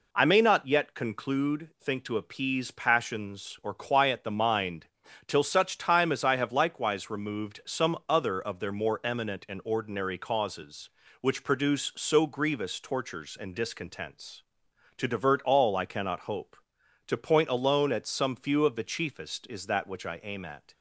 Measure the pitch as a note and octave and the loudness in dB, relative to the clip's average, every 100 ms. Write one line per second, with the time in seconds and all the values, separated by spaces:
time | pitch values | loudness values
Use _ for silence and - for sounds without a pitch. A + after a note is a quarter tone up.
0 | _ - C#3 G3+ A3+ F#3 C3+ C#3+ - - | _ 4 6 8 8 4 4 2 2 -4
1 | A#2 G#2 - C3+ C#3+ D3+ D#3+ _ - C3 | -4 -4 -2 0 0 -2 -6 _ -4 -4
2 | C3 A2+ - - C3+ C3 B2 - B2+ A#2 | -2 -4 -4 -6 -2 -2 -4 -2 4 4
3 | - A2 G2+ G2 - - G#2+ F#2+ - C#3 | 2 -6 -8 -10 -14 -8 -8 -8 2 4
4 | C#3 A#2 A2 G#2 A2+ G#2+ F#2+ E2 - _ | 4 2 -4 0 2 2 0 -6 -16 _
5 | - - - C#3+ C#3+ F#3 F#3 - - F3 | -20 -20 0 0 4 2 2 -4 2 4
6 | E3+ C3+ C3+ C3 A#2 B2+ D#3+ - A2 G2+ | 4 2 2 2 2 2 0 0 -2 -2
7 | - G#2 G#2 G#2 G#2+ G2+ - - E3 E3 | -4 -6 -4 -6 -6 -10 -12 -2 0 0
8 | - D#3+ B2 F#2+ G#2 F#2 G2+ G2+ A2 G#2+ | 0 0 2 -2 -4 -6 -6 0 0 0
9 | A#2+ A#2+ A2 G2 - F#2+ A2 A2 G#2+ G2+ | -2 -4 -4 -6 -8 -10 -2 -4 -2 -4
10 | F#2+ F#2 - A2+ G#2 F2+ D2 - - _ | -4 -6 -2 -2 -2 -6 -14 -16 -20 _
11 | - _ C3 C3+ - C3 C#3+ C#3 - - | -20 _ -2 -2 0 2 2 0 -2 -8
12 | - D#3 D#3 B2+ D3+ C3 F#2 - - C3 | 2 4 2 -2 -2 -2 -6 -8 -4 -6
13 | B2+ E2+ D2+ - G2+ F2+ A#2 - E2+ - | -4 -10 -12 -10 -8 -4 -6 -6 -12 -10
14 | D#2 - - - _ _ _ _ _ - | -12 -12 -18 -18 _ _ _ _ _ -6
15 | B2 A#2 A#2 C3+ - C#3 A#2+ F#2+ F2+ G#2+ | -4 2 2 2 4 4 4 2 -2 -4
16 | G2 F2 - G2+ - - _ _ _ _ | -2 -4 -6 -8 -8 -20 _ _ _ _
17 | - A#2 - D#3 D#3+ B2+ C3 C#3+ C#3+ A2 | -6 -6 4 4 4 2 2 2 2 0
18 | - - C3+ A#2+ C#3 D3 D3 A#2 - - | -4 -2 -2 -2 0 2 2 0 -6 -6
19 | D#3+ - D#2 - - G#2 G2 G2+ G2 F#2 | -6 -8 -12 -12 -10 -12 -2 -2 -2 -8
20 | F2+ E2+ G#2 G2+ E2+ C#2+ - _ | -8 -8 -10 -10 -10 -14 -20 _